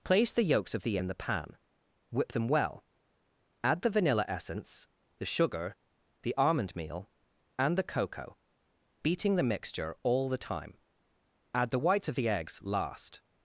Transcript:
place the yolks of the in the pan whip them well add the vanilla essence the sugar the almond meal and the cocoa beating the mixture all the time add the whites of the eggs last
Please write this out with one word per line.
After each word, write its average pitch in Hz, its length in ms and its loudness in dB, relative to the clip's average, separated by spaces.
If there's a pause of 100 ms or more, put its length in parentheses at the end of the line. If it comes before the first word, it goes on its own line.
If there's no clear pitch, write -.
place 208 280 4
the 240 120 2
yolks 131 300 2
of 110 100 -2
the 107 180 2
in 92 60 0
the 90 80 -2
pan - 420 -4 (540)
whip 117 220 -2
them 117 140 0
well 127 380 0 (800)
add 151 180 2
the 226 80 2
vanilla 170 400 4
essence - 580 -4 (300)
the - 80 -6
sugar 95 500 0 (460)
the 117 160 -2
almond 139 400 2
meal 82 320 -8 (480)
and 160 220 2
the 180 40 0
cocoa - 540 -4 (640)
beating 185 360 2
the 170 60 2
mixture 87 600 -2
all 131 260 2
the 127 80 0
time - 400 -6 (800)
add 123 160 0
the 131 80 0
whites 180 300 0
of 127 60 -4
the 117 140 0
eggs 85 340 -2
last - 600 -4 (220)